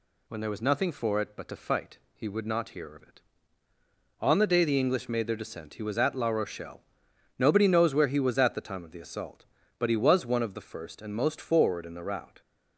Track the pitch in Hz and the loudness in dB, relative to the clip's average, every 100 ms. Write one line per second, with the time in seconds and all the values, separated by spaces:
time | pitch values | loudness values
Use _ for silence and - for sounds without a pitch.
0 | _ _ _ 110 107 101 123 143 185 143 | _ _ _ -6 -4 -2 0 0 -2 -2
1 | 113 104 104 - 85 101 - 120 78 - | 0 0 -2 -6 -10 -12 -2 -2 -2 -20
2 | _ _ 107 104 107 113 117 92 78 76 | _ _ -6 -4 -2 -4 -4 -10 -12 -14
3 | - - _ _ _ _ _ _ _ _ | -20 -20 _ _ _ _ _ _ _ _
4 | _ _ 117 170 208 175 160 139 131 123 | _ _ 2 2 4 2 2 2 2 -2
5 | - 117 110 110 110 - 78 - 107 104 | -2 -2 -2 -4 -6 -10 -12 -8 -4 0
6 | 131 139 117 110 107 - 78 - _ _ | 0 0 -2 -2 -4 -8 -12 -14 _ _
7 | _ _ _ - 131 165 196 180 170 139 | _ _ _ 2 4 6 6 6 4 4
8 | 139 143 131 120 127 - - 95 82 85 | 2 2 2 4 2 2 -8 -10 -10 -14
9 | 82 107 85 - - _ _ _ 117 113 | -10 -8 -8 -12 -20 _ _ _ 0 4
10 | 123 180 123 120 113 98 - 85 85 - | 6 4 2 0 0 -6 -12 -12 -12 -10
11 | 107 107 143 - - 165 113 87 82 85 | -6 -2 -2 -2 0 4 4 2 -6 -8
12 | 87 95 - - _ _ _ | -6 -6 -8 -20 _ _ _